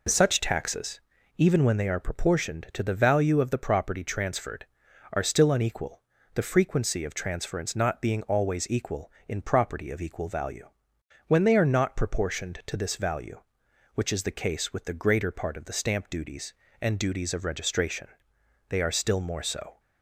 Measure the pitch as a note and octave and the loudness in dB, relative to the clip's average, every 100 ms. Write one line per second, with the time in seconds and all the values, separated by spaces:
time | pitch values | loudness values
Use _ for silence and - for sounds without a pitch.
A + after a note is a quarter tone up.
0 | - - G3 - - E2 - - - - | 0 4 4 4 0 -2 -2 -8 -8 -14
1 | _ _ _ - E3+ F3 C3 G#2 G2+ F#2 | _ _ _ 2 4 6 4 4 2 0
2 | - - - E3+ - D#2+ - - G2+ G2 | -2 0 2 2 0 -8 -10 -6 -4 2
3 | A#2+ D3 D3+ D3+ B2+ B2+ - G2+ - F#2+ | 4 4 4 4 2 -2 2 0 0 -6
4 | F2 - F#2+ - - G#1+ - _ _ - | -6 -4 -4 -4 -10 -12 -16 _ _ -20
5 | - G2+ F#2+ - D3+ C3+ A2+ - - - | -6 -2 2 6 6 6 0 -2 -10 -10
6 | _ _ _ - - F3+ F#3 C#3 A#2 F2 | _ _ _ -4 2 2 2 0 -2 -4
7 | D2+ - F#2+ E2+ - F#2 E2 A2 A#2 - | -6 -6 -4 -4 -4 -6 -4 0 0 2
8 | A#2 A2 - G#2 G2 F2+ - A#2+ - D2+ | -2 -2 0 0 0 -2 -2 -4 -4 -10
9 | - _ - G2+ - C3 A#2 D2+ D2 D2+ | -10 _ -8 -8 2 2 2 -4 -10 -8
10 | E2 - E2+ D#2+ C2+ A#1+ - _ _ _ | -8 -6 -6 -4 -6 -8 -18 _ _ _
11 | _ - _ D#3+ G3+ A3 D#3 B2+ C3 - | _ -20 _ 4 6 6 6 4 2 0
12 | A2 - F#2+ - F#2 F2+ - G#2 G2 - | 0 2 0 -2 -8 -12 -8 -4 -4 -2
13 | F#2+ D2+ G#1+ - _ _ _ _ _ - | -2 -4 -8 -16 _ _ _ _ _ -4
14 | - G2+ G2 - G2 D#2+ - F#2 - F2 | 0 0 -2 -2 -4 -2 -6 -6 -8 -2
15 | G#2+ G#2+ F#2+ - E2 D#2+ D#2+ - - G#2 | 2 2 0 -4 -6 -8 -8 -4 -2 -4
16 | - F2 D2+ C#2+ - _ _ _ A#2 G#2 | -4 -6 -6 -10 -12 _ _ _ -2 0
17 | G2 F2+ F2 F2+ F#2 D#2 - - E2+ - | 0 0 -2 -2 -4 -2 -2 0 0 -4
18 | - _ _ _ _ _ _ F#2+ E2+ - | -10 _ _ _ _ _ _ 0 0 0
19 | - F#2+ F2 E2 - - - _ _ _ | 2 0 0 -6 -6 -8 -10 _ _ _